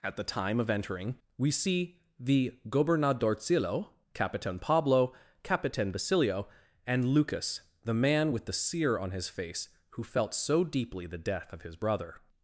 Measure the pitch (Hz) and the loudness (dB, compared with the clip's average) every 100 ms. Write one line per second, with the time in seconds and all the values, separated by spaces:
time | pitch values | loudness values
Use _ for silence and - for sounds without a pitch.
0 | 98 - - 113 95 113 113 104 98 92 | -6 -6 -4 -2 0 0 2 0 -2 -4
1 | 101 127 _ - 139 143 190 180 175 - | -6 -8 _ 0 0 2 0 0 -2 -8
2 | _ _ 127 139 127 - 110 135 151 160 | _ _ 2 2 2 -4 -2 0 4 4
3 | 143 123 110 107 - 170 90 120 214 _ | 2 2 2 0 2 2 2 -2 -6 _
4 | _ - 95 104 - 90 - 160 143 131 | _ -4 -2 -2 -4 -6 2 2 6 4
5 | 127 - - _ - 190 135 - 101 98 | 4 -2 -20 _ -2 -2 0 -2 -2 -2
6 | - 190 117 95 - - _ _ - 127 | 0 2 4 0 -6 -14 _ _ -2 0
7 | 123 147 151 - - - _ _ 113 113 | 4 4 2 -2 -6 -8 _ _ -2 2
8 | 135 151 156 117 - - - 170 147 104 | 2 2 2 -2 -4 -4 -4 0 0 0
9 | 95 95 - - 85 - - _ _ - | -2 -6 -8 -8 -8 -8 -12 _ _ -12
10 | 117 127 107 - - 156 175 143 117 92 | -4 -2 -2 -4 0 0 2 -2 -4 -6
11 | 87 85 82 92 - 82 85 82 107 104 | -8 -6 -4 -4 -8 -14 -14 -4 -2 -2
12 | 85 - _ _ | -4 -14 _ _